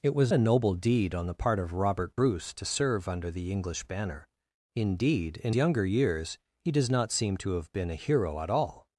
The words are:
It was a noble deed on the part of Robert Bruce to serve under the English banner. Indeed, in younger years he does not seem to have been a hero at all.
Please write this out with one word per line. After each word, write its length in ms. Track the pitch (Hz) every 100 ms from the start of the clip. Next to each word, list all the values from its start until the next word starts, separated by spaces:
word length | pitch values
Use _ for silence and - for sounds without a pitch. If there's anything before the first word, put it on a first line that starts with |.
It 120 | 143
was 180 | 143 127
a 40 | 151
noble 360 | 110 123 110
deed 420 | 90 117 120 95
on 120 | 87 87
the 60 |
part 240 | 87 120 104
of 140 | 87
Robert 460 | 85 101 95 90
Bruce 360 | - 131 87 -
to 100 | -
serve 420 | - - 139 107 92
under 220 | 90 87
the 220 | 87 87
English 320 | 98 90 82
banner. 440 | - 95 101 73 - _ _ _ _
Indeed, 640 | - 107 90 127 131 82 -
in 160 | 120
younger 320 | 117 160 135 95
years 520 | 110 127 80 80 - _ _
he 80 | 170
does 180 | 147 120
not 220 | 127 110
seem 240 | - 107 95
to 180 | 101 90
have 140 | 80
been 160 | 98 87
a 60 | 80
hero 440 | - 147 87 76
at 100 | 80
all. 380 | 127 139 - _